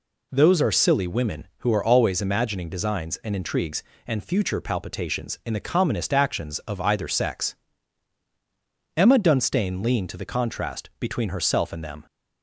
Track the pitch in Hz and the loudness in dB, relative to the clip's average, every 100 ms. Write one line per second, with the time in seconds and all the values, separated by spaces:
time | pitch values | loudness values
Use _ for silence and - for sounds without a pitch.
0 | _ _ _ 131 160 175 123 - - 131 | _ _ _ 4 4 6 2 2 2 2
1 | 90 101 120 78 - _ 123 107 98 123 | 2 0 -2 -2 -10 _ 0 2 4 4
2 | 110 90 98 101 120 101 85 90 107 98 | 4 2 -2 0 -2 -4 -4 -4 -2 -2
3 | 82 - 107 101 90 135 82 - _ _ | -4 -6 -4 -4 -2 -2 -2 -6 _ _
4 | - 110 - 196 196 92 - 90 - - | -6 -6 -2 -2 0 -2 -2 -4 -4 -6
5 | 82 - 85 - - 107 - 175 180 95 | -4 -6 -8 -10 -6 -6 -2 0 2 0
6 | - 139 139 - 78 73 - 95 90 107 | 0 0 0 -2 -8 -8 -8 -4 0 0
7 | 82 - 92 - - - _ _ _ _ | -2 -2 -4 -4 -10 -10 _ _ _ _
8 | _ _ _ _ _ _ _ _ _ - | _ _ _ _ _ _ _ _ _ 4
9 | 202 262 175 135 - 131 95 92 113 123 | 6 6 6 4 2 0 0 0 0 0
10 | 92 90 95 127 120 - 78 64 - _ | -2 -6 -4 -2 -2 -2 -6 -6 -14 _
11 | 120 - 107 90 - 120 85 85 78 76 | -4 -2 -2 -2 0 0 0 -4 -8 -10
12 | - _ _ _ | -16 _ _ _